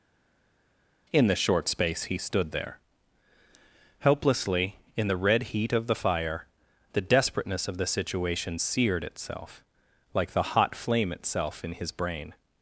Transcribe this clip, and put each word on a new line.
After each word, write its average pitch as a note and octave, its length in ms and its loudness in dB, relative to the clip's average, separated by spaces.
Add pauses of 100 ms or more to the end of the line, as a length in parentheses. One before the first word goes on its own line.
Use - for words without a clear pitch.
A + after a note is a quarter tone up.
(1080)
In C3+ 180 6
the F#2 80 4
short F2 340 2
space E2+ 340 -2
he F2+ 140 -4
stood F2 340 -2
there - 280 -6 (1200)
helplessly G#2 760 2 (200)
in G#2+ 120 0
the F#2+ 100 2
red G#2 280 2 (100)
heat A2 180 0
of A#2 140 0
the A#2 100 0
fire E2 540 -2 (460)
the G2+ 80 0
desperateness G2 680 0
of F#2 100 -6
the F2+ 80 0
situation F2 720 -4
seared F#2 480 0
itself - 600 -12 (500)
like F2+ 180 0
the - 220 0
hot G#2+ 200 4
flame A#2 380 0
itself - 520 -6
in E2 80 -6
his E2 200 -8
brain. D#2+ 420 -6 (260)